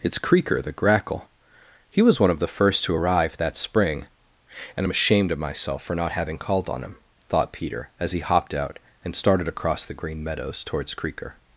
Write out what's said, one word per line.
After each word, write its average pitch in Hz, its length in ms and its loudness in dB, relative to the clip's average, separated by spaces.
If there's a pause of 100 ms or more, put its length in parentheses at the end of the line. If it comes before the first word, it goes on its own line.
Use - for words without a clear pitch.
"It's - 140 0
Creaker - 440 2
the 76 100 -6
Grackle. - 580 2 (600)
He - 120 2
was 226 180 6
one 92 120 6
of 80 80 0
the 85 80 0
first - 380 2
to 85 100 0
arrive 82 440 2
that 80 180 -2
spring 87 500 0 (680)
and 95 100 -2
I'm 92 60 0
ashamed 101 400 2
of 78 80 -2
myself 71 460 -6
for 90 100 -6
not 85 180 -2
having 80 260 -4
called 95 300 -2
on 64 140 -6
him," 95 140 -12 (340)
thought - 220 0
Peter, 69 380 -8 (100)
as 85 120 0
he 87 80 0
hopped 85 360 0
out 69 240 -6 (240)
and 82 100 -6
started 92 340 2
across 80 380 -4
the 82 80 -12
Green 78 300 -8
Meadows 78 400 -6
towards - 320 -4
Creaker. - 420 -8 (180)